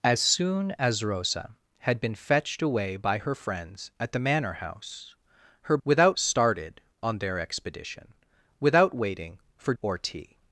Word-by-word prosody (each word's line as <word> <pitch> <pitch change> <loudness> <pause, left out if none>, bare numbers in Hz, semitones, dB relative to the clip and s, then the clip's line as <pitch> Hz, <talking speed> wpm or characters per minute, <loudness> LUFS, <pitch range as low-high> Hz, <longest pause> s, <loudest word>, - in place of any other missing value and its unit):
As 120 -1 +5
soon 190 +1 +3
as 120 -4 +1
Rosa 105 +3 -2 0.2
had 125 -2 0
been 110 -1 -3
fetched 145 +9 0
away 115 -11 -1
by 100 +2 -1
her 140 +7 -4
friends 95 -3 -8
at 115 +1 -4
the 125 - -2
manor 135 - +1
house - - -11 0.5
her 150 - +2
without 165 +6 +6
started 115 -10 +2 0.2
on 115 -2 -2
their 95 -2 -3
expedition, 85 - -8 0.5
without 165 +6 +6
waiting 95 -8 -5 0.2
for - - -1
or - - -3
tea. - - -8
115 Hz, 150 wpm, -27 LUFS, 100-145 Hz, 0.5 s, without